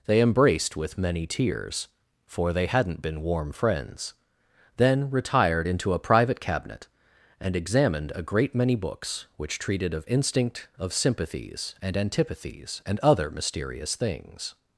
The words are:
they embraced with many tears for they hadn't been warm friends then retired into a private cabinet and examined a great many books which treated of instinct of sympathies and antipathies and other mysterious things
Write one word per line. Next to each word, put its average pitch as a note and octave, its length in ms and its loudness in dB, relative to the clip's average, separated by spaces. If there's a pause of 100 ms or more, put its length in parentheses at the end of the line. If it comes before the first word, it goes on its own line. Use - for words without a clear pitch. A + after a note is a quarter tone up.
they G#2+ 160 6
embraced A#2+ 540 4
with D#2 220 -4
many E2+ 300 0
tears - 600 -4 (380)
for F2 280 0
they F2+ 120 2
hadn't F2+ 360 0
been D#2 200 -6
warm D#2+ 300 -2
friends D#2 640 -2 (640)
then C3+ 320 4
retired G2 580 2
into F2+ 280 0
a E2+ 60 0
private A#2+ 400 4
cabinet C#2+ 480 -6 (540)
and F#2+ 140 -2
examined F2+ 600 2
a F2+ 80 -6
great A2+ 320 0
many B2 200 4
books - 520 -6 (100)
which - 220 -6
treated F#2 340 0
of D#2+ 140 -6
instinct B2 680 0
of F#2 160 -4
sympathies - 880 -2
and F#2+ 160 -2
antipathies - 880 -4
and G2+ 140 -2
other A#2 320 4
mysterious C#2+ 640 -6
things G1+ 600 -8 (240)